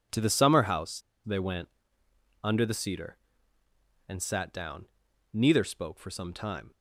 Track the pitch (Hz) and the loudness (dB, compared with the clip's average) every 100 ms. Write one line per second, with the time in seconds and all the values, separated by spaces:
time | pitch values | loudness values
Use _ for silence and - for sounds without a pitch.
0 | _ - 110 - 139 156 104 82 82 - | _ -2 0 6 8 8 4 -2 -4 -12
1 | _ _ 104 101 92 90 82 _ _ _ | _ _ -4 -2 -2 -4 -8 _ _ _
2 | _ _ _ _ 107 110 113 110 104 92 | _ _ _ _ 0 2 2 -2 -6 -6
3 | - - _ _ _ _ _ _ _ _ | -10 -16 _ _ _ _ _ _ _ _
4 | - 92 - 101 87 - 80 76 104 _ | -12 -8 -4 -4 -4 -8 -8 -10 -16 _
5 | _ _ _ 107 131 151 98 - 80 - | _ _ _ 2 4 4 2 -6 -10 -10
6 | 95 - 90 90 107 82 55 _ | -12 -10 -10 -8 -8 -8 -12 _